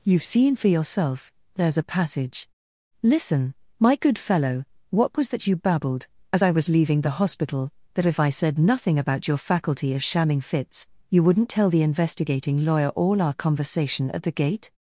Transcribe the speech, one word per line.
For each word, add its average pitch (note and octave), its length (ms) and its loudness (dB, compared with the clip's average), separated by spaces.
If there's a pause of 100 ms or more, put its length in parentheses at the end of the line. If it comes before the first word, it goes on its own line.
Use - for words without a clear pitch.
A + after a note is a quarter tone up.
You've F3+ 200 4
seen C4 320 2
for A3 120 -2
yourself: D#3+ 640 0 (260)
there's E3 200 2
a D#3 60 0
passage." D3 680 -4 (540)
"Listen, D#3 500 0 (260)
my A#3+ 160 4
good C#4+ 220 0
fellow; C3+ 480 -2 (240)
what G#3+ 260 0
was D4 140 -2
that - 160 -6
you G3 100 2
babbled, C#3 520 -2 (260)
as F#3 100 2
I F#3 100 4
was D#3+ 180 0
leaving D#3 320 2
the C#3+ 180 -4
hospital, C3+ 540 -4 (220)
that F3 100 -2
if E3 120 0
I D3 120 2
said D3+ 280 0
nothing F3 400 2
about C#3 300 -2
your D3 100 -2
faculty C#3+ 580 -2
of C#3 80 -4
shamming D#3 360 0
fits, - 480 -6 (220)
you F3 120 4
wouldn't F#3 280 2
tell G#3 200 2
the E3 140 2
investigating D3 800 0
lawyer D3+ 320 0
all G3 260 0
our D3+ 120 0
conversation D3 800 -2
at - 120 -6
the E3 140 -4
gate? D#3+ 340 -2 (160)